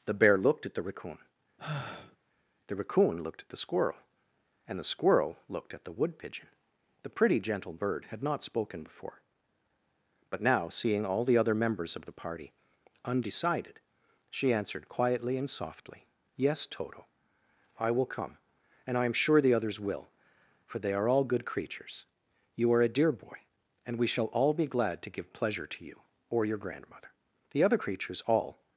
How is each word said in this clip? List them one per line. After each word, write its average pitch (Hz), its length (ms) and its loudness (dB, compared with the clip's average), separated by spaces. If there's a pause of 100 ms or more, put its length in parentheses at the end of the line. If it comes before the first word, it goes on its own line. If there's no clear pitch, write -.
The 107 100 -2
bear 101 220 8
looked 123 280 2
at 101 80 -8
the - 80 -4
raccoon; 87 380 -10 (1500)
the 104 80 -6
raccoon 98 480 2
looked 80 200 -10
at - 60 -20
the - 80 -12
squirrel; 170 400 -2 (720)
and 101 100 -8
the 80 140 -6
squirrel 107 460 2 (120)
looked - 240 -8
at - 120 -14
the 85 80 -10
wood 156 260 -4
pigeon. - 300 -14 (540)
The - 60 -12
pretty, 196 300 2
gentle 98 340 -4
bird 82 340 -4
had 110 160 -8
not 143 200 -4
spoken 104 400 -4
before; - 400 -14 (1080)
but 95 120 -4
now, 107 260 4
seeing 107 360 0
all 98 180 0
the 123 140 4
other 110 180 4
members 107 400 -2
of 82 120 -12
the - 120 -18
party 82 320 -10 (540)
undecided, 123 760 -2 (500)
she 131 240 0
answered 101 360 -4
quietly 123 480 0
and 139 120 -4
softly, - 580 -10 (280)
"Yes, 139 320 0
Toto; - 400 -10 (720)
I 113 140 0
will 127 140 2
come, 73 320 -8 (460)
and 123 120 -2
I 123 80 2
am 117 80 0
sure 151 280 6
the 127 140 6
others 107 240 0
will, 98 320 -4 (560)
for - 140 -6
they 98 120 0
are 101 140 2
all 135 160 4
good 120 220 0
creatures. - 600 -8 (520)
You 117 160 4
are 120 80 6
a 117 80 6
dear 139 240 4
boy, - 300 -14 (440)
and 120 100 -6
we 117 120 2
shall 110 180 0
all 135 260 2
be 156 140 0
glad 110 360 0
to 98 120 -12
give - 180 -10
pleasure 98 340 -2
to - 180 -12
you - 180 -16 (260)
or 113 160 0
your 107 140 -2
grandmother." 82 540 -12 (400)
The 151 100 4
other 208 160 4
creatures - 460 -6
all 107 400 0 (140)